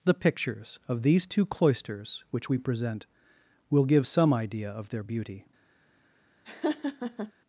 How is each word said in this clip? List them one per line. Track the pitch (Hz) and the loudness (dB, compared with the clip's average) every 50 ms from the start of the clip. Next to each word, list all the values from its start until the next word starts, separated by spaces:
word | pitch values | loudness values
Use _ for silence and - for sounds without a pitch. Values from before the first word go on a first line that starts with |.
| _ | _
The | 185 180 | 2 0
pictures | - - 175 - - - 131 107 107 104 - - - _ | 4 2 0 0 0 -6 -6 -6 -8 -12 -18 -20 -18 _
of | - 123 117 113 | -6 -4 0 4
these | 139 165 185 - | 4 4 4 2
two | - - 208 196 | 0 0 0 0
Cloisters | - - - 175 151 123 - - - 107 101 104 - - - - _ | 0 0 2 2 2 2 2 -4 -10 -10 -10 -10 -12 -14 -14 -10 _
which | - 120 - | -8 -8 -2
we | - 135 | -2 -2
present | 127 127 135 120 113 120 117 110 104 - _ _ _ _ _ _ _ _ _ _ _ _ _ | -2 0 -4 -4 -2 -4 -6 -6 -8 -12 _ _ _ _ _ _ _ _ _ _ _ _ _
will | 143 143 139 | 2 4 4
give | 131 151 147 127 | 6 4 4 4
some | - - 170 165 156 | 2 2 4 4 4
idea | 135 117 113 104 113 110 104 101 | 4 2 0 -4 -6 -8 -8 -8
of | 101 110 104 104 | -8 -10 -10 -8
their | - 110 | -8 -8
beauty. | 104 107 113 113 107 - 98 98 _ _ _ _ _ _ _ _ _ _ _ _ _ _ _ _ _ _ _ _ _ - - - - 302 302 - - 285 277 _ 247 233 - - 208 214 _ _ _ | -6 -6 -6 -6 -6 -6 -10 -14 _ _ _ _ _ _ _ _ _ _ _ _ _ _ _ _ _ _ _ _ _ -20 -12 -4 -2 -2 -2 -2 -6 -8 -8 _ -10 -10 -8 -10 -12 -12 _ _ _